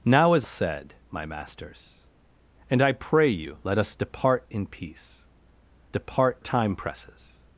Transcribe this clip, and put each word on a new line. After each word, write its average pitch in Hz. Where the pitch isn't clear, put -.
Now 151
is 143
said, 73
my 78
masters, -
and 131
I 135
pray 156
you 78
let 101
us -
depart -
in 101
peace; -
depart -
time 107
presses." -